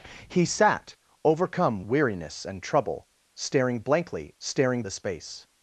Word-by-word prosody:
He 180 -2 +3
sat, 210 +5 +3 0.3
overcome 160 - +2
weariness 105 - -1
and 95 -2 -10
trouble, - - -1 0.3
staring 125 -4 +1
blankly 150 +9 -1
staring 125 -4 +1
the 95 -5 -6
space. 95 0 -8
130 Hz, 115 wpm, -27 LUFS, 100-160 Hz, 0.3 s, He